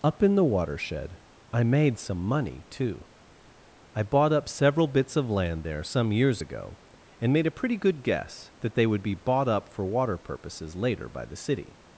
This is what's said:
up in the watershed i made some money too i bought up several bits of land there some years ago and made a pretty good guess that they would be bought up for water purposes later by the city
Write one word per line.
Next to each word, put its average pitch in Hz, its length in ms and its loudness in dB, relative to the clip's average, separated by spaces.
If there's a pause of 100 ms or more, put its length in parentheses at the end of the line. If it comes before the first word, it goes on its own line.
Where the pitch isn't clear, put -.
up - 200 2
in 202 100 6
the 196 100 4
watershed 85 720 -2 (360)
i 117 100 2
made 131 360 4
some - 180 -6
money 92 540 -4
too - 340 -6 (880)
i - 80 -2
bought 139 320 4
up 147 160 0
several 147 380 2
bits 135 280 0
of 135 140 0
land 85 340 0
there 80 200 -6
some 117 280 0
years 113 300 2
ago 53 400 -12 (420)
and 120 120 2
made 156 140 2
a 156 40 2
pretty 240 260 -4
good 175 280 0
guess - 560 -4
that 113 160 -4
they 117 100 4
would 104 160 2
be 101 120 -2
bought 127 340 0
up 104 200 0
for 101 160 -6
water 110 320 0
purposes 80 600 -12
later 101 320 -2
by 58 160 -10
the 58 100 -14
city - 440 -6 (180)